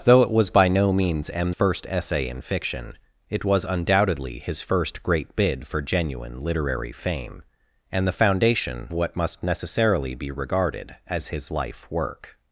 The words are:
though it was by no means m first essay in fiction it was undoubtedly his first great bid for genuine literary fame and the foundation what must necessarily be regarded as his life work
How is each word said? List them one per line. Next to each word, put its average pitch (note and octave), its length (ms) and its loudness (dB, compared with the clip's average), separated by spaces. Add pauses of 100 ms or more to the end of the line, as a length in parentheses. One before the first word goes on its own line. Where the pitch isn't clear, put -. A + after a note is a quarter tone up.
though B2+ 200 8
it G2+ 80 2
was A2 180 4
by F#2+ 180 6
no G2 240 4
means F2+ 380 0
m F2 240 -2
first F2+ 400 0
essay E2 380 -2
in B1+ 140 -8
fiction - 560 -6 (320)
it G#2 160 -4
was G2 180 4
undoubtedly E2+ 760 0
his - 220 -2
first - 400 -2
great E2 340 -2
bid C#2 320 0
for D#2 140 -4
genuine C2 600 -4
literary C#2 500 -2
fame A#1 520 -8 (480)
and F#2+ 160 0
the F#2 40 2
foundation F#2+ 800 2
what E2+ 240 -2
must E2+ 280 -2
necessarily F2 680 0
be C#2 160 -8
regarded C2+ 680 -4 (100)
as E2+ 220 -4
his D2 220 -6
life C2+ 400 -6
work - 480 -6 (140)